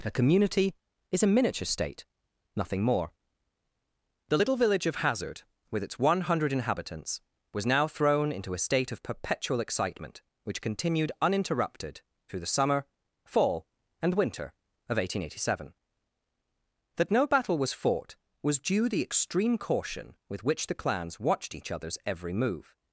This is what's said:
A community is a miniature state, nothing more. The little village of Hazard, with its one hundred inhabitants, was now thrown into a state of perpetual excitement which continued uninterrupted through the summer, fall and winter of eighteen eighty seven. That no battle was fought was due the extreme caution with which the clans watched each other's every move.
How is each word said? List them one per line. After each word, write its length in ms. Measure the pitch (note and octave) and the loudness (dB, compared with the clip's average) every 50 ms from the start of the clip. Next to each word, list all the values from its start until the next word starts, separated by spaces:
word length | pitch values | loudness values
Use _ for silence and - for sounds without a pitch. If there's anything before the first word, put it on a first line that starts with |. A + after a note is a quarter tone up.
| - | -6
A 80 | A2 | -2
community 600 | - - A#2+ C3+ E3+ G3 G3+ G3 - G3+ G3 F#3+ - _ _ _ _ _ _ _ | 0 4 4 6 6 6 4 4 2 2 2 2 0 _ _ _ _ _ _ _
is 100 | - F3+ | 0 2
a 60 | G#3+ | 4
miniature 380 | G3+ G3 B3 C4 - - - F#2 | 6 6 6 4 2 0 -2 -4
state, 400 | - - - E2+ D2 - - - _ _ _ _ _ _ _ _ _ _ | -4 -2 -2 -2 -4 -4 -12 -20 _ _ _ _ _ _ _ _ _ _
nothing 260 | G#2+ F2+ - G2 F#2+ | -4 -2 0 0 0
more. 320 | G#2 B2 A#2+ F#2+ E2 E2 _ _ _ _ _ _ _ _ _ _ _ _ _ _ _ _ _ _ _ _ _ _ _ _ | 2 2 2 2 0 -4 _ _ _ _ _ _ _ _ _ _ _ _ _ _ _ _ _ _ _ _ _ _ _ _
The 80 | D3+ | 2
little 200 | D3+ G#3 B3 C4+ | 4 4 2 4
village 320 | A#3+ B3 G#3+ G3+ F#3 - | 4 4 4 4 2 2
of 100 | E3+ D3+ | -2 -2
Hazard, 440 | - - D3 A#2+ G#2 E2+ D2+ D2 - - _ _ _ _ _ | 0 -2 0 0 -2 -6 -8 -8 -12 -16 _ _ _ _ _
with 120 | - G#2+ F#2+ | -4 -2 -2
its 160 | - - - | -4 -2 2
one 220 | B2 D3+ E3+ F#3+ | 4 4 4 4
hundred 320 | F3 D#3+ E3+ D#3+ D3+ C#3+ C3+ | 2 0 0 0 2 0 0
inhabitants, 680 | C3 A#2 A#2 G2+ E2+ - - F2 D#2 - - - - _ _ _ _ _ _ - | 0 0 0 -2 -2 -4 -8 -10 -10 -8 -10 -10 -10 _ _ _ _ _ _ -6
was 120 | G#2 G2 | -2 0
now 220 | A#2 C3 C#3+ D3+ | 2 2 2 2
thrown 440 | D#3 - - D3+ D3 D3 D3 D3 D3+ | 0 0 2 2 4 4 4 2 0
into 220 | C3+ F#2+ F#2 F#2 F2+ | -2 -4 -4 -4 -4
a 120 | F2+ - | -4 0
state 280 | - C#3 C3 C3 - A2+ | 0 0 0 0 -2 -6
of 100 | - - | -10 -6
perpetual 560 | - A#2+ - - - - - - - C#3 A#2+ | -8 -8 -8 -4 -4 -4 -4 -2 -2 -2 -2
excitement 640 | A2+ - - - G2+ F#2 - - D#2+ B1 - - _ _ _ _ _ | -2 -2 -2 -2 -2 -2 -2 -8 -12 -12 -12 -20 _ _ _ _ _
which 160 | G#2+ G2+ - | -8 -8 -4
continued 500 | - A2+ G#2+ - - E3 E3 D#3+ D#3 D3 - _ | -4 -4 -4 -2 0 0 2 2 2 0 0 _
uninterrupted 800 | D#3 F3 G3 G3 F#3 - E3 A#2+ G#2+ - - - - D2+ - - _ _ _ _ _ _ | 0 2 2 0 0 0 0 0 0 -2 -4 -10 -12 -12 -12 -14 _ _ _ _ _ _
through 100 | - F#2 | -8 -6
the 140 | E2+ - - | -6 -2 0
summer, 320 | - C3+ C#3+ C#3+ C#3 C3+ _ _ _ _ _ _ _ _ | 0 2 2 2 0 -2 _ _ _ _ _ _ _ _
fall 400 | _ - A#3 E3 G#2+ F2 E2 - _ _ _ _ _ _ _ | _ 2 2 4 4 2 -2 -6 _ _ _ _ _ _ _
and 140 | - F3+ F#3 | -2 0 2
winter 380 | G3+ F#3+ A2+ - - D2+ C#2 _ _ _ _ _ _ _ | 2 0 0 -2 -6 -10 -10 _ _ _ _ _ _ _
of 100 | - A#2+ | -2 0
eighteen 260 | A2 F#2 F2+ - G#2+ F2 | 0 0 0 -2 -4 -4
eighty 240 | D2+ - - - - | -4 -6 -4 -2 -2
seven. 240 | G#2 D#2+ D2 - - _ _ _ _ _ _ _ _ _ _ _ _ _ _ _ _ _ _ _ _ _ _ _ _ | -2 -2 -4 -16 -16 _ _ _ _ _ _ _ _ _ _ _ _ _ _ _ _ _ _ _ _ _ _ _ _
That 160 | - F#3 - | -2 0 2
no 160 | G3+ A#3+ C#4+ | 4 2 4
battle 300 | C#4 D4 C4+ B3 - E3+ | 4 2 0 2 0 0
was 160 | D3 C3+ - - | 0 0 -2 -2
fought 420 | - - C3 F#2+ D#2 - - - _ _ _ _ _ | 0 0 2 2 2 -4 -10 -20 _ _ _ _ _
was 180 | - D3 D3 C#3 | -2 -2 -2 0
due 280 | - - F#3+ G#3 A3+ | -2 0 0 2 2
the 160 | A#3+ A3 E3+ B2 | 0 0 -2 -2
extreme 540 | - - - - _ - F3+ G#3 A#3 A#3+ | 0 -2 -4 -4 _ 0 2 2 2 0
caution 580 | G#3 - - D3 G#2 F#2 - - - G#1 A#1 - _ _ _ | 0 0 0 0 0 0 -4 -8 -10 -10 -14 -18 _ _ _
with 160 | G2+ G2 G2+ | -8 -2 -2
which 220 | C3 D#3+ - - | -2 -2 -2 -4
the 80 | - F3 | -6 -6
clans 440 | - - C#3+ G#2+ F#2 E2+ E2+ - - | -4 -2 -2 -2 -2 -4 -6 -8 -4
watched 340 | G#2 C#3+ G3 - - - - | -2 -2 -2 -2 -4 -12 -12
each 200 | D2+ - - F2+ | -12 -8 -6 -6
other's 240 | D#2+ - E2 - - _ | -6 -6 -8 -8 -6 _
every 280 | G#2 F#2+ E2 F2+ F2 F2+ | -6 -6 -4 -4 -4 0
move. 440 | G#2 C3 A#2+ F#2 D2 - - _ _ _ _ | 0 0 0 -2 -4 -10 -18 _ _ _ _